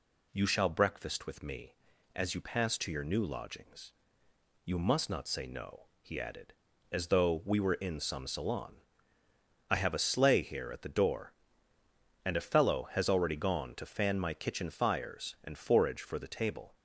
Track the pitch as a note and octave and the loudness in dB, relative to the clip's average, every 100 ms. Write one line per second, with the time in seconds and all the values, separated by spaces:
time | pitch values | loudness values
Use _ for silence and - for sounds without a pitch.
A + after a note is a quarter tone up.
0 | _ _ _ G2 G2+ - F#2+ E2+ G2+ - | _ _ _ 0 0 2 0 4 2 2
1 | D#2 - - - D2 C2 A#1 _ _ _ | -8 -6 -8 -8 -8 -8 -12 _ _ _
2 | _ - F#2 F2 - A#2 A2+ - - D2+ | _ -4 -2 -2 -2 0 0 0 -2 -2
3 | D2 G#2 F#2 B1 A1+ - - - - _ | 0 0 0 -4 -8 -12 -16 -20 -20 _
4 | _ _ _ _ _ _ - F2 F2+ D3+ | _ _ _ _ _ _ -4 0 2 2
5 | - D#2+ - - C2 B1+ G1+ - - _ | 0 -4 -4 -6 -6 -8 -8 -14 -20 _
6 | - D2 A#1 - - _ _ _ _ F2+ | -10 -8 -6 -10 -18 _ _ _ _ -4
7 | E2+ F#2 F2 D#2+ G2 G#2 F#2+ F2+ F#2+ D#2 | 4 6 6 2 2 2 2 0 -2 -4
8 | - C2+ C2 - E2 A#2 - C#2 _ _ | -4 -6 -6 -4 -2 -4 -6 -16 _ _
9 | _ _ _ _ _ _ _ F#2+ F#2+ D#2+ | _ _ _ _ _ _ _ 2 2 0
10 | - - C3+ A2+ D2 C#2+ B1 B1 - F2 | -2 4 6 6 2 -8 -8 -8 -2 4
11 | F#2+ A#1+ - _ _ _ _ _ _ _ | 4 2 -8 _ _ _ _ _ _ _
12 | _ _ F#2+ E2+ - D#3 B2 C#2 C2 - | _ _ -4 -4 2 4 4 2 -2 -2
13 | F#2+ F#2+ E2+ D#2 F#2+ F2 C2 A#1+ D#3 - | 2 2 2 0 0 0 -4 -10 -10 -2
14 | G2+ G2 E2+ D#2+ - - - - A#2 D#2+ | 0 0 -2 -4 -6 -4 -6 0 0 0
15 | A1+ - - - - D#2 - A#2 D#2 C2 | -4 -10 -12 -12 -12 -12 4 6 6 0
16 | - D2+ C2 - A2 - G#1 _ | -6 -8 -6 -4 -4 -4 -16 _